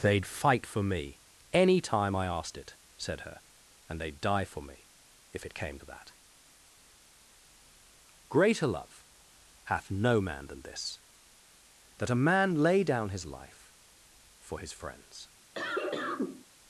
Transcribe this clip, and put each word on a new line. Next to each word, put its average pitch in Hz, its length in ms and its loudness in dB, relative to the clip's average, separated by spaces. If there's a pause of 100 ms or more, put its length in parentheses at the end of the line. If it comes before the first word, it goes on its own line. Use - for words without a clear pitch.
They'd 101 240 4
fight - 400 2
for - 160 -4
me 85 380 -4 (340)
any 185 260 6
time 101 360 0
I 95 100 0
asked 85 320 -6
it; - 180 -16 (220)
said - 240 -8
her - 200 -16 (460)
and 80 140 -8
they'd 76 200 -8
die 101 240 0
for - 180 -12
me 69 240 -18 (440)
if - 140 -10
it 90 100 -12
came 73 240 -8
to - 100 -18
that."" - 260 -20 (2250)
Greater 180 380 4
love 82 360 -6 (640)
hath - 260 -2
no 107 300 4
man 71 260 -6
than 67 140 -12
this, - 380 -12 (960)
that 107 140 -2
a 123 40 4
man 180 400 4
lay 170 280 4
down 123 260 0
his 92 160 -6
life - 480 -16 (640)
for - 200 -10
his - 140 -12
friends." - 560 -16 (1400)